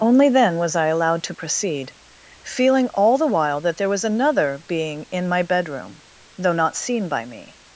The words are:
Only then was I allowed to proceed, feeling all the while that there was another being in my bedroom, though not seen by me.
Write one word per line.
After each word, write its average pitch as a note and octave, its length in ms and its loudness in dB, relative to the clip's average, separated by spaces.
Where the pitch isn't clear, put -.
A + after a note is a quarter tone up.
Only B3+ 280 6
then A#3 280 4
was E3+ 180 -2
I D#3+ 120 2
allowed E3 360 2
to E3+ 120 -10
proceed, D#3 580 -6
feeling C4 540 2
all A3+ 240 4
the D#4 80 2
while D3+ 340 0
that E3 160 -2
there G3 120 0
was G3 140 -2
another G#3+ 640 0
being D#3 460 -4
in F3+ 180 -4
my F3+ 140 0
bedroom, D#3+ 580 -4
though F3+ 140 0
not E3 220 0
seen A3+ 320 -4
by C3+ 180 -4
me. A2+ 340 -18